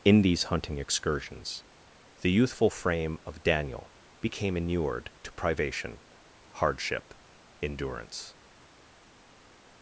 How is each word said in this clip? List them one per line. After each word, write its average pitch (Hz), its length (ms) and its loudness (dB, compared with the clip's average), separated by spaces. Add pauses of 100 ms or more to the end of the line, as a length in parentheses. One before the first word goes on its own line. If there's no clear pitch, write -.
In 104 200 8
these 90 220 4
hunting 80 340 -2
excursions - 840 -4 (580)
the 90 100 2
youthful 113 400 4
frame 80 540 -2
of 80 180 -14
Daniel 76 480 0 (300)
became 95 360 -2
inured 85 540 -2 (120)
to - 80 -12
privation, 73 720 -2 (480)
hardship, - 640 -4 (480)
endurance. 67 720 -8 (1500)